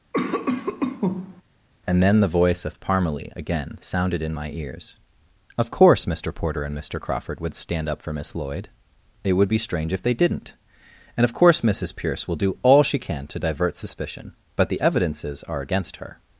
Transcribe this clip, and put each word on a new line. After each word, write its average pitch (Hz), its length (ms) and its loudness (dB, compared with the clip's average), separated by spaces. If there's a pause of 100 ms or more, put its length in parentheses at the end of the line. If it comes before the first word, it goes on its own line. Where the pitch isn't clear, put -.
(1900)
And 90 160 4
then 104 180 6
the 98 80 4
voice 87 360 2
of - 160 -8
Parmalee 87 560 -2
again 76 440 -4
sounded 90 420 -2
in 80 120 -4
my 76 180 -6
ears. 73 440 -10 (600)
"Of - 140 0
course 175 360 6
Mister 82 240 -2
Porter 76 320 -4
and 73 120 -4
Mister 73 240 -6
Crawford 71 420 -6
would 80 140 -4
stand 78 340 -2
up 73 140 -4
for 78 100 -6
Miss 76 220 -6
Lloyd; 73 340 -6 (560)
it 95 80 4
would 95 160 4
be 110 80 2
strange 80 340 -2
if 95 120 -2
they 123 100 2
didn't. 135 400 0 (640)
And 120 80 4
of 120 80 0
course, 170 300 6
Missus 101 280 0
Pierce - 360 -4
will 85 100 -2
do 95 240 0
all 139 220 8
she - 160 0
can 69 300 -6
to - 100 -6
divert 80 380 0
suspicion. - 580 -8 (220)
But 95 120 4
the 92 100 -2
evidences 82 680 0
are 73 180 -4
against 92 340 -4
her." - 240 -14 (180)